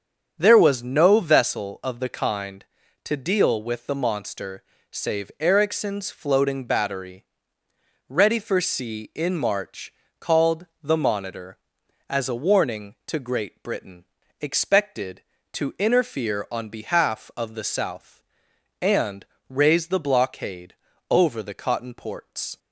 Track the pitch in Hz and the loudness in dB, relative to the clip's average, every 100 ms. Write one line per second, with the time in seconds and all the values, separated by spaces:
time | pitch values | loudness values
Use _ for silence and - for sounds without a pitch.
0 | _ _ _ - 180 233 165 127 123 139 | _ _ _ 2 8 8 8 4 -2 4
1 | 180 214 160 147 120 113 101 101 131 120 | 6 4 6 4 4 -4 -6 -6 -8 -4
2 | 127 - 123 104 98 98 _ _ _ _ | -6 -2 -2 -2 -6 -12 _ _ _ _
3 | - 143 131 208 151 113 110 120 - 139 | -8 -6 -2 2 2 2 -2 -6 -4 -2
4 | 127 104 98 - 98 95 _ _ _ - | -2 -2 -8 -10 -10 -10 _ _ _ -8
5 | - 104 98 - 160 202 202 - 208 202 | -6 -6 -6 -4 0 2 0 -4 -6 -6
6 | - - 143 135 139 135 120 117 104 95 | -10 -8 0 2 2 -2 -2 -2 -2 -6
7 | 92 92 _ _ _ _ _ _ _ _ | -10 -16 _ _ _ _ _ _ _ _
8 | _ 139 208 226 - 190 - - 120 107 | _ 2 4 2 0 0 0 -4 -6 -6
9 | 110 - 175 180 120 101 95 - - _ | -8 -4 -2 0 0 -2 -6 -14 -18 _
10 | _ _ - 160 165 160 175 _ 143 160 | _ _ 2 4 4 0 -8 _ 0 2
11 | 135 104 95 92 90 - _ _ _ _ | 2 0 -4 -10 -14 -18 _ _ _ _
12 | _ 139 131 120 156 202 143 107 104 _ | _ -4 -2 -4 2 2 2 -4 -10 _
13 | - 156 120 123 104 _ - 117 98 87 | -8 -6 -2 -4 -4 _ -8 -8 -8 -20
14 | _ _ _ _ 143 - - 196 208 - | _ _ _ _ -6 -6 2 2 2 -8
15 | 95 92 _ _ _ - 139 - 208 247 | -8 -10 _ _ _ -6 -6 -2 2 2
16 | - 139 113 101 104 117 110 110 - 175 | 0 -4 -2 -4 -4 -8 -8 -12 -2 0
17 | 143 110 - - 113 110 104 - 101 90 | 0 -2 -10 -8 -8 -6 -6 -6 -6 -8
18 | _ _ _ _ _ _ _ _ 185 185 | _ _ _ _ _ _ _ _ -2 0
19 | 110 98 - _ _ 131 147 170 - 180 | -2 -8 -18 _ _ 2 4 4 0 -4
20 | 143 127 131 - 110 90 90 _ _ _ | 0 2 2 -2 -10 -10 -14 _ _ _
21 | _ - 170 117 101 98 - 120 123 120 | _ 4 4 0 -8 -6 -4 -4 -4 -10
22 | 113 101 _ - - - _ | -10 -10 _ -12 -12 -14 _